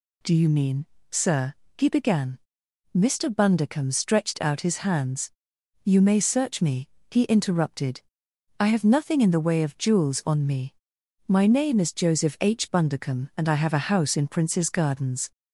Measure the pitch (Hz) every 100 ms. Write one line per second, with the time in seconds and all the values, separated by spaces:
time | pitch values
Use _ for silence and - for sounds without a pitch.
0 | _ _ - 165 165 147 139 135 151 -
1 | _ - - 143 131 - _ - 294 302
2 | 254 165 131 131 _ _ _ _ _ 180
3 | 233 - 311 214 202 175 147 151 135 131
4 | - 214 - - 156 147 180 - 196 160
5 | 131 131 - _ _ _ _ _ - 190
6 | 196 208 - 254 262 - 160 127 139 -
7 | _ 240 247 214 196 170 156 - 135 -
8 | _ _ _ _ _ _ 208 220 208 277
9 | - 311 214 165 160 165 156 - 220 214
10 | 143 135 - 151 143 135 131 _ _ _
11 | _ _ - 190 202 254 302 226 170 -
12 | 170 160 160 - 208 226 - 180 156 139
13 | - 127 139 - 160 147 160 151 - 202
14 | 143 160 143 - 160 - 165 - 151 139
15 | 131 127 - _ _